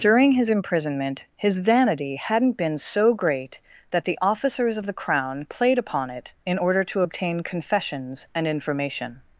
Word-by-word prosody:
During 235 +6 +7
his 250 -3 +3
imprisonment 150 -10 -1
his 200 -2 +2
vanity 185 - +2
hadn't 225 - +1
been 160 -7 -2
so 210 - +5
great 135 - -3 0.3
that 175 -1 0
the 180 - -2
officers 225 +3 +1
of 210 - -6
the 200 - -5
Crown 135 -2 -2
played 245 +10 +1
upon 135 - -2
it 125 -1 -12
in 180 +1 -1
order 190 +1 +2
to 190 0 -2
obtain 175 -1 -2
confessions 155 -7 -3
and 165 -1 -1
information. 140 -4 -4
180 Hz, 160 wpm, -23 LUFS, 140-215 Hz, 0.3 s, During